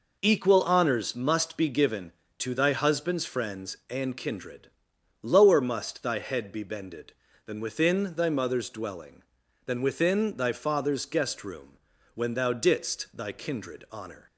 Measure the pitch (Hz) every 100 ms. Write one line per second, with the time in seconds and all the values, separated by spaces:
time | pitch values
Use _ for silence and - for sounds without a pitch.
0 | _ _ 202 214 185 190 165 180 165 123
1 | 98 123 131 160 - - 160 131 139 107
2 | 85 _ _ _ 131 123 143 135 147 143
3 | 175 175 - 127 107 95 95 - _ 127
4 | 131 127 147 104 90 71 - _ _ _
5 | _ _ 113 180 208 160 123 113 - -
6 | 123 110 - 131 101 107 95 104 95 82
7 | - _ _ _ - 107 110 - 165 190
8 | 196 156 170 143 127 127 113 110 110 90
9 | 73 - _ _ _ _ - 123 131 -
10 | 170 196 220 156 123 117 151 147 135 135
11 | - 160 135 - 101 80 69 69 _ _
12 | _ - 120 117 127 120 170 147 - -
13 | - - 104 - - 127 85 76 - 110
14 | 90 73 _